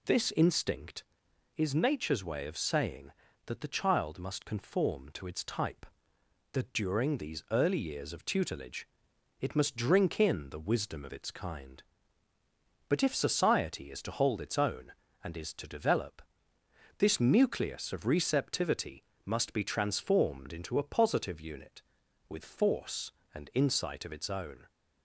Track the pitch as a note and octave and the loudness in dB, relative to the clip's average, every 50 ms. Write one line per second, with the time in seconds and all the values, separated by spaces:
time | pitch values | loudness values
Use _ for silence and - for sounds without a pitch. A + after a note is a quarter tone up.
0 | _ - - A#3+ - - - - D#3+ F3 - - - - D2+ C2 D2+ - - - | _ 2 2 2 2 0 4 4 4 4 4 2 -2 -2 -4 -4 -8 -14 -16 -16
1 | - _ _ _ _ _ _ _ _ _ _ - D#3 D3 C3 D3+ G3 C4 D4+ A#3+ | -18 _ _ _ _ _ _ _ _ _ _ -2 -2 2 2 2 4 2 2 0
2 | - - C#3 G2 F#2 E2+ D#2 C#2+ C#2+ D2+ D2+ - - - - D#3 C3 E2+ C2+ C2+ | 0 0 0 0 0 -4 -4 -4 -6 -6 -6 -4 -2 0 2 2 2 0 -4 -8
3 | C#2 C#2 - _ _ _ _ _ _ - A#2 - - D3 - - - F#3+ F3+ B2+ | -14 -18 -20 _ _ _ _ _ _ -8 -6 -6 -6 -6 -6 -2 2 2 2 2
4 | F2 D2+ D#2 - F2 F#2 - - - - A2 G2 - - - F#3 D#3+ A2+ D#2 C2+ | 0 -2 -6 -6 -6 -6 -6 -8 -6 -4 -6 -6 -6 -4 -2 0 0 0 0 -4
5 | C2+ D2 - - F#2 F2+ E2+ - - - - - D3 F2 - _ - - _ _ | -10 -14 -12 -10 -10 -8 -8 -8 -8 -8 -4 -2 -2 -2 -4 _ -18 -20 _ _
6 | _ _ _ _ _ _ _ _ _ _ - C3 B2 - _ - G#2 F#2 F#2+ G#2+ | _ _ _ _ _ _ _ _ _ _ -4 -4 -4 -2 _ -2 -2 0 2 2
7 | B2+ D3+ D3+ A#2+ D#2 D#2 D#2+ D#2+ - _ A2 A#2+ C#3+ F#3 G3+ D#3 F#2+ D#2 D2 C#2+ | 2 0 0 -2 -4 -6 -8 -10 -4 _ 2 2 2 2 2 0 -2 -4 -4 -6
8 | C#2+ D2+ E2+ E2 - - - F#3+ F#3 - F#2+ C#2 C2 B1 - - - _ _ _ | -6 -8 -10 -8 -8 -2 -2 0 0 0 -4 -8 -8 -10 -10 -12 -12 _ _ _
9 | _ _ _ _ _ _ _ _ - C3 - C#3+ C#3+ - - A#2 A#2 B2 F3+ G3 | _ _ _ _ _ _ _ _ -6 0 2 2 0 0 0 -2 2 4 6 6
10 | G3 F3+ - - G#3+ F#3+ A#2 E2 C#2+ C2+ C#2+ D#2+ D#2 F2+ A#2 A2+ - - - D2 | 6 4 4 2 2 2 2 0 -4 -6 -8 -6 0 0 0 0 0 -4 -6 -8
11 | C#2+ C2+ - D2+ - - - - - F2+ E2 C#2+ C2+ C2 C2 - - _ _ _ | -8 -8 -10 -10 -12 -12 -10 -8 -6 -6 -6 -8 -10 -14 -18 -20 -20 _ _ _
12 | _ _ _ _ _ _ _ _ _ _ _ _ _ _ _ _ _ _ D3 C#3+ | _ _ _ _ _ _ _ _ _ _ _ _ _ _ _ _ _ _ 2 4
13 | C4+ C4 - - - C3 - - F#3 G#3 A#3 E3 F#2 D#2+ - - C#2+ C#2 C#2 - | 4 2 2 2 0 0 2 4 4 6 6 4 2 0 -6 -10 -12 -10 -10 -8
14 | - G2+ - - C3+ C#3 A#2 F#2 D2+ - - C#3 C#3+ B2+ D2 B1+ C2 - - _ | -8 -10 0 2 2 2 4 0 -4 -4 0 2 2 2 0 -4 -12 -16 -20 _
15 | _ _ _ _ - F2+ D#2+ E2 D#2+ - - - - D2+ - D2+ D#2 C#3 F3 C3+ | _ _ _ _ -8 -6 -6 -6 -8 -8 -10 -12 -10 -10 -10 -2 2 2 2 2
16 | D2 C#2 _ - - _ _ _ _ _ _ _ _ _ _ _ - - _ _ | 0 -6 _ -20 -20 _ _ _ _ _ _ _ _ _ _ _ -20 -20 _ _
17 | - - - - B2 B2 D#3 A#3 C4+ - - - G2+ D2 B1+ - - - - F2 | 4 4 4 6 6 6 8 8 6 6 4 -2 -2 -2 -2 -6 -8 -8 -6 -2
18 | F#2 A2 D3 F3+ - - - C#3 C3 - - - F3+ E3+ C3 - - - C2+ - | 2 2 2 4 2 2 2 2 2 0 -4 -2 0 0 0 0 -2 -10 -10 -14
19 | _ _ _ _ _ F#2+ G#2+ A#2 - - _ G#2+ G2+ - - A#2 G#2 G#2 G2 - | _ _ _ _ _ -2 0 0 0 0 _ -2 -2 0 0 0 0 0 0 -4
20 | - - G3 G3 C3 D#2+ C#2 C2+ C2+ - - E2+ E2+ - A#2 C#3 C#3 _ - - | 0 2 4 4 4 2 0 -8 -10 -10 -8 -8 -6 -2 -2 -2 -2 _ 2 2
21 | A3+ - - B2 - - E2+ D#2 D#2 D#2 D2+ C2+ - - _ - _ _ _ _ | 4 4 2 -2 -2 -2 -8 -8 -8 -10 -10 -10 -12 -18 _ -20 _ _ _ _
22 | _ _ _ _ _ _ - D#2 - - - - G#3 G#3 D3 C#2+ - - - - | _ _ _ _ _ _ -10 -10 -10 -14 -4 0 0 0 0 -2 -4 -8 -10 -8
23 | - - _ _ _ _ _ D#2 D2 - _ B2+ C#3+ C3+ - - - D2 C#2 D2+ | -10 -10 _ _ _ _ _ -12 -12 -2 _ 2 2 2 2 0 -2 -4 -6 -8
24 | - E2 D2+ D2+ - - G2 G2 F2 D2 C#2 B1+ - _ _ _ _ _ _ _ | -10 -10 -8 -8 -6 -6 -4 -4 -6 -8 -10 -14 -20 _ _ _ _ _ _ _